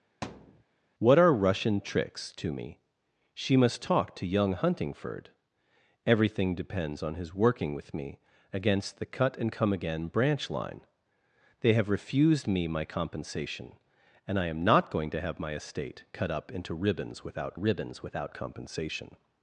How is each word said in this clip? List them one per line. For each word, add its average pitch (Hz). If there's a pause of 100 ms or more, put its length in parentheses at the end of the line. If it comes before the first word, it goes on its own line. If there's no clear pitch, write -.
(1000)
"What 131
are 175
Russian 101
tricks -
to 85
me; 62 (560)
she -
must 123
talk 160
to 90
young 98
Huntingford; 73 (760)
everything 101
depends 80
on 78
his 85
working 95
with -
me 71 (340)
against 98
the -
Cut -
and 113
Come 104
again 82
branch 135
line; 52 (760)
they 113
have 104
refused 143
me 90
my 80
compensation, 78 (500)
and 98
I 87
am 80
not 135
going 78
to 80
have 82
my 78
estate -
cut 82
up 76
into 90
ribbons 80
without 78
ribbons 82
without -
compensation." - (260)